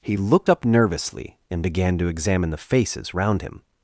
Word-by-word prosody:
He 105 -2 -2
looked 175 - +3
up 175 -6 +4
nervously 115 - +1
and 85 -2 -5
began 90 0 0
to 85 0 -1
examine 85 0 -1
the 75 +4 -9
faces 125 -5 -1
round 95 +1 0
him. - - -13
95 Hz, 190 wpm, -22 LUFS, 85-115 Hz, -, up